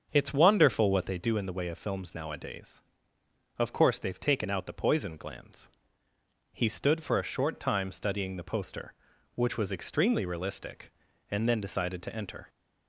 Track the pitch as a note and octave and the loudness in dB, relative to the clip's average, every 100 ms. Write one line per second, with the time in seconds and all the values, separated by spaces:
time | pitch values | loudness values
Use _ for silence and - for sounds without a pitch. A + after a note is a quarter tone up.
0 | _ D3 - C3+ F3 G#3+ D3 - G#2 G2 | _ 0 2 6 6 8 4 6 4 4
1 | - F#2 A#2 A2 F#2+ F2+ F2 E2 G#2 G2 | 0 -2 0 0 0 -2 -4 -4 -4 -4
2 | F#2 E2 D#2+ D2+ C#2+ - - - _ _ | -6 -8 -6 -6 -8 -10 -14 -20 _ _
3 | _ _ _ _ _ - A#2 - D#3 - | _ _ _ _ _ -2 -2 4 4 4
4 | G2+ - - C#3 G2 G2 - - A#2 D3+ | -4 -2 -2 0 0 -2 -4 -2 0 0
5 | G#2 D#2+ D#2 A#1+ - - - _ _ _ | -2 -8 -12 -12 -16 -20 -20 _ _ _
6 | _ _ _ _ _ - A2+ - C#3+ D#3+ | _ _ _ _ _ 0 0 2 2 2
7 | - A2 F#2 - C#3+ - - G#2 F#2+ - | 2 0 0 -2 -2 0 -2 0 -2 -2
8 | G#2+ G2 F#2+ F#2 - A2 F#2 - - _ | -2 -2 -4 -6 -4 -4 -4 -8 -10 _
9 | _ _ _ - A#2+ - G2 F#2+ - - | _ _ _ -2 -2 0 -2 -2 -2 0
10 | G3+ G#3 F2+ E2+ F#2+ - - - - _ | 2 2 -2 -2 -4 -4 -10 -14 -20 _
11 | _ _ _ G#2 A2+ A2+ G2 G2 F2+ F2+ | _ _ _ 0 2 0 0 -2 -2 -4
12 | - A2 G2+ - - _ _ _ | -6 -8 -8 -10 -16 _ _ _